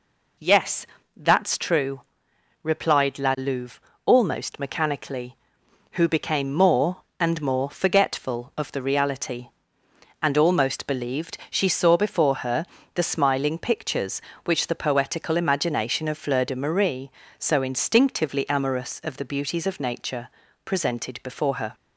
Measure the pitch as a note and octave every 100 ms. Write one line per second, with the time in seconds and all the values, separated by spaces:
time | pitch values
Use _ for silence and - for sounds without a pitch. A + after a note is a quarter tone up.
0 | _ _ _ _ D3+ G3 - - - -
1 | _ - D3 F#3 - - - E3 C3+ C3+
2 | _ _ _ _ _ _ D#3 D#3 E3 D3
3 | C#3 C3+ C3+ C3+ C3+ B2+ B2 - _ _
4 | - B3 F#3 - - - C#3 - D#3 C#3+
5 | - C3 B2 - _ _ _ _ _ -
6 | E3 D#3+ - D3+ C#3 D3 F#3+ B2+ D#3 F3+
7 | _ _ E3 D#3+ C#3+ C3 C#3 - F#3+ F#3+
8 | - - - A#2+ B2 - D3 C#3 B2+ C#3+
9 | C#3+ C3 - B2 A#2+ _ _ _ _ _
10 | - _ D3 C#3+ D#3+ F3+ C3+ - - C3
11 | B2 C3+ E3 - - - F#3+ - E3+ E3+
12 | G#3 - D3 C3+ B2 B2 F3 - _ -
13 | E3+ - C#3 C3+ D3 E3 - A#3+ - C3+
14 | F#2+ - - - - E3 - - D#3 C#3
15 | C3+ E3+ - E3 E3+ C#3+ E3+ C3 A2+ -
16 | D3+ D3+ - C3 B2+ B2+ C#3+ F3 G3 C3
17 | C3+ - - - - C#3+ C3 C3 - A#3
18 | C4+ - D3+ C#3 - C#3+ C3+ B2+ B2 -
19 | C#3 C3 C3 C#3 C#3+ E3+ F#3+ F3+ C3 -
20 | - B2 A#2+ _ _ _ - F#3+ C3+ A#2
21 | - A#2+ - - D3 B2 A2 - _